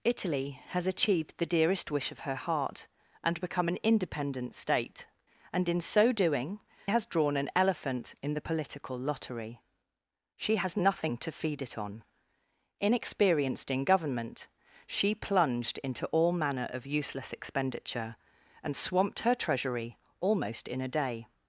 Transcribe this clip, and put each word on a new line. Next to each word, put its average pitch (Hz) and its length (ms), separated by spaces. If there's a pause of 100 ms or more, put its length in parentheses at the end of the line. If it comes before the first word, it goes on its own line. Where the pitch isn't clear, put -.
Italy 143 560 (100)
has 175 180
achieved 185 500
the 170 80
dearest 165 460
wish 147 200
of 127 80
her 135 160
heart 151 520 (360)
and 165 160
become 175 280
an 175 160
independent 143 720
State - 500 (480)
and 180 160
in 175 100
so 214 320
doing 170 480 (280)
has 220 200
drawn 147 280
an 139 220
elephant 156 640
in 147 120
the 151 80
political 147 560
lottery. 120 640 (760)
She 214 200
has 180 200
nothing 190 420
to - 140
feed 151 300
it 120 160
on. 104 260 (760)
Inexperienced 180 920
in 135 140
government, 139 640 (380)
she 208 280
plunged 139 640
into 131 280
all 165 260
manner 143 380
of 127 160
useless 143 460
expenditure, 123 840 (460)
and 143 140
swamped - 440
her 240 140
treasury 123 640 (240)
almost 165 480
in 131 120
a 131 80
day. 127 380 (220)